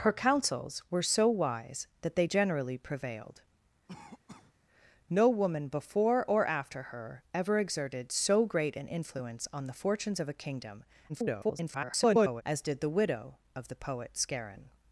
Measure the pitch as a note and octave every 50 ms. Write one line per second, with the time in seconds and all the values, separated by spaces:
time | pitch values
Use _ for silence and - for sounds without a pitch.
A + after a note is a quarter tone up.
0 | - G#3+ G3+ - - B3+ C#4+ C#4+ - - C3+ B2 - - - - - _ F3 F3+
1 | E3+ - - - A3 A#3 A#3 G3 D#3+ C3+ A#2 A2+ A#2 C3 C3+ - - _ _ _
2 | - E3 - - F3 E3 - G3 G3+ F#3+ E3 C#3+ C3 B2 B2+ B2 - - D3 C3
3 | C#3 B2+ A2+ G#2+ A2 - - - _ _ _ _ _ _ _ _ _ - F3+ -
4 | - - - _ _ - - - _ _ _ _ _ _ _ _ - - _ _
5 | _ _ E3+ F#3+ A3+ B3+ A#3+ G#3 G3+ F#3 E3 D3 D3 C#3 D3+ D3 - - - G3+
6 | G#3+ A3+ A#3+ B3 - - G3+ G#3+ G3 - D#3+ D3 C3+ - - C3+ B2+ - - A#2+
7 | A2+ A#2 C3 B2+ _ _ - F3 F3+ G3 G#3 G#3+ G#3 F3 - D#3+ C#3 C3+ C3 B2+
8 | B2 - - - - - G3+ G#3+ A#3 G#3 - E3+ D3+ D3 - - C#3+ - - E3+
9 | D#3+ - - C3+ B2 A#2+ A#2 A#2 - - - C#3+ C#3 C3 A#2+ - - G3 G#3 G#3+
10 | - G#3+ G3+ F3 D#3+ C#3+ C#3+ - - D3+ C3+ B2+ - A2 G2+ G#2+ - _ - -
11 | _ - D#3 - A#3 F3+ A#2 G2+ - A3 G#3 - E3 D#3 - - C#3+ B2 - -
12 | - A#3 G3+ A3+ G#3 D#3 A#2+ A#2 - - D3+ C#3+ - D#3 C#3+ C3 D#3+ D3+ D#3 G3
13 | G#3+ F3 C3+ A2 A2+ C3 C3+ _ _ _ _ C3 A#2+ - B2 _ - C#3+ C3+ A#2+
14 | A#2 - - - - - D3 B2 A2+ G#2 G2 G2+ - C3+ - _ _ _